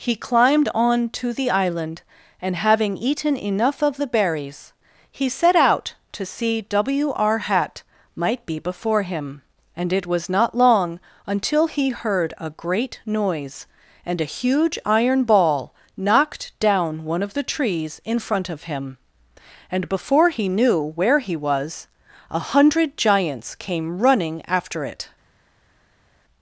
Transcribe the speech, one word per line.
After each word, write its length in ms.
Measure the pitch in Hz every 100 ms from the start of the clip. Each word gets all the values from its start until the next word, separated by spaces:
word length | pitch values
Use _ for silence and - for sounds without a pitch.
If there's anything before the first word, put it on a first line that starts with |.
He 120 | -
climbed 520 | 226 - 240 254 302 269
on 360 | - 240 240 233
to 220 | - 240
the 200 | 233 262
island, 500 | 190 185 170 160 165 _ _ _ _
and 240 | 185 170
having 320 | 214 214 214 196
eaten 400 | 240 294 302 277
enough 460 | 208 196 240 -
of 140 | 294 -
the 100 | 277
berries, 680 | 226 185 160 143 143 - _ _ _ _
he 180 | - 269
set 260 | - 339
out 380 | 370 254 160 - - _
to 120 | -
see 380 | 190 - 226 226
w 480 | 202 202 214 277 294
r 260 | - 214 220
hat 460 | 196 190 151 - _ _ _
might 280 | - 170 247 -
be 100 | 156
before 460 | 175 180 226 214
him, 400 | 180 170 143 143 _ _ _ -
and 160 | 180
it 140 | 190 180
was 200 | 175 170
not 300 | 185 233 240
long 420 | 247 220 170 170 _ _ -
until 400 | 202 - 302 320
he 220 | - 269
heard 440 | 226 226 190 160 -
a 100 | 160
great 500 | - 170 185 254 -
noise, 600 | 220 214 202 160 139 - - _ _ _
and 160 | - 175
a 160 | 151
huge 440 | - 247 277 320 - -
iron 360 | 214 247 262
ball 480 | 226 208 165 147 135 _ _
knocked 640 | - 190 226 302 - - _
down 440 | 214 196 170 156
one 180 | 156 170
of 140 | 202
the 80 | 277
trees 580 | 277 - 254 170 156 -
in 140 | - 233
front 320 | - 202 185
of 140 | 151
him, 340 | - 143 135 131 _ _ _ _ - - -
and 180 | 185 175
before 420 | 190 - 277 339
he 200 | 269 196
knew 440 | 185 254 175 151
where 240 | 156 196 285
he 180 | 190 160
was 520 | 147 139 151 - - _ _ - -
a 80 | 165
hundred 580 | - 285 294 320 320 -
giants 580 | 220 202 170 131 -
came 440 | - - 170 160 180
running 440 | 247 254 160 160 -
after 360 | 185 - 165
it. 280 | 135 - - _ _ _ _ _ _ _ _ _ _ _ _ _